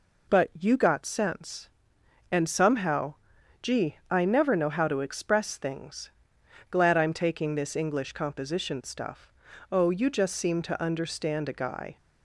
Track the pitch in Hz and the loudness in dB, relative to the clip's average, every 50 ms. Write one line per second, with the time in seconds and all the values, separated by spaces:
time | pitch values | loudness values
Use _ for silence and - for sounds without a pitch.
0 | _ _ _ _ _ _ 208 185 - - _ 156 170 214 247 269 - 180 151 139 | _ _ _ _ _ _ 4 4 4 2 _ -4 2 2 4 4 4 2 2 2
1 | - - - - 214 180 160 - - - - - - _ _ _ _ _ _ _ | -4 -8 -4 -2 -2 -2 -2 -6 -12 -14 -16 -16 -16 _ _ _ _ _ _ _
2 | _ _ _ _ _ _ 180 180 165 156 - - 185 208 262 233 185 170 147 143 | _ _ _ _ _ _ 0 0 2 0 4 4 6 6 6 4 0 -2 -2 -2
3 | 131 147 151 _ _ _ - _ _ _ _ _ - 233 254 247 180 147 - - | -2 -6 -10 _ _ _ -20 _ _ _ _ _ -2 0 2 2 2 0 -2 -8
4 | _ _ 185 185 175 190 220 277 311 285 220 170 147 147 147 165 160 156 147 135 | _ _ 0 2 2 4 4 4 4 4 2 2 2 0 0 0 0 0 0 -2
5 | 139 139 - - - - 208 214 208 - - - - 135 135 - - 151 - - | -4 -4 -8 -12 0 2 2 2 2 -2 -10 -6 -6 -6 -6 -8 -14 -16 -14 -16
6 | - - _ _ _ _ _ _ _ _ - - - _ - 180 175 175 170 165 | -16 -16 _ _ _ _ _ _ _ _ -20 -20 -14 _ 2 4 4 6 6 4
7 | 156 160 160 - 175 170 160 - 160 151 151 147 143 - - 139 160 156 147 143 | 4 2 0 0 0 -2 0 0 -4 -2 -2 -2 -4 -4 -4 -4 -2 -2 -2 -4
8 | 135 - - - 160 147 139 - 135 139 165 190 - - 151 127 - - - - | -6 -6 -6 -6 -6 -6 -4 -8 -6 -4 -4 -4 -4 -4 -6 -8 -8 -10 -10 -8
9 | 123 - - - - _ _ _ _ - - - - _ 190 190 175 175 185 180 | -10 -10 -10 -14 -20 _ _ _ _ -20 -20 -20 -10 _ 2 2 4 4 2 2
10 | 247 277 285 - 196 185 - - - 180 170 170 165 - 175 - 165 165 165 165 | 0 0 2 0 0 0 -2 -2 -2 0 0 0 -2 -4 -4 -2 -2 -2 -2 -2
11 | 165 156 - - - 156 151 156 151 139 127 - 135 127 - - - - - _ | -4 -6 -6 -4 -4 -2 -2 -2 -4 -6 -6 -6 -6 -6 -6 -8 -10 -12 -14 _
12 | _ _ _ _ | _ _ _ _